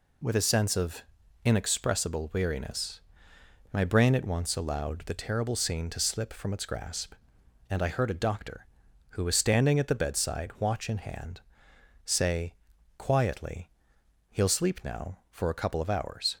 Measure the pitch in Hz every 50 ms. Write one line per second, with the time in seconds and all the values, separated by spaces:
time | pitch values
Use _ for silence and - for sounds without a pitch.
0 | _ _ _ _ 156 123 107 107 - - - 110 104 101 - 95 90 85 - -
1 | - - - _ - - - - - 120 113 101 - - - - - - - -
2 | - 82 82 80 80 78 - 92 92 85 78 65 62 - - - - - - -
3 | - - - - - - - - - - - _ - - - 101 95 87 104 110
4 | 117 127 131 131 - 101 87 85 85 - - 85 85 78 73 73 73 76 80 87
5 | - - 87 - - - 107 113 120 120 117 - - - 87 80 82 85 - 90
6 | - - - - 113 - - - - 104 98 - - - - - - - 82 -
7 | - - - - _ - _ - _ - _ _ - _ 98 92 90 85 - -
8 | 127 113 95 87 - 110 104 - - - - - - - - - - - - -
9 | - - - - 90 85 85 - - - - 117 135 147 147 143 139 - 139 110
10 | 82 71 69 - - - 73 - 82 - - - 107 107 110 - - - 110 101
11 | - 92 85 - 78 82 87 - - - - _ - - - - - - - -
12 | - - - - 92 87 85 85 85 82 - _ _ - - _ - - _ -
13 | - - 135 135 127 95 - - - 78 - 87 90 _ _ _ _ _ _ _
14 | _ _ _ _ _ _ _ - 98 95 - - 175 185 180 - - 69 58 57
15 | - 85 92 _ _ _ _ - 92 85 80 - - 98 - 80 80 92 104 85
16 | - - - - - - - -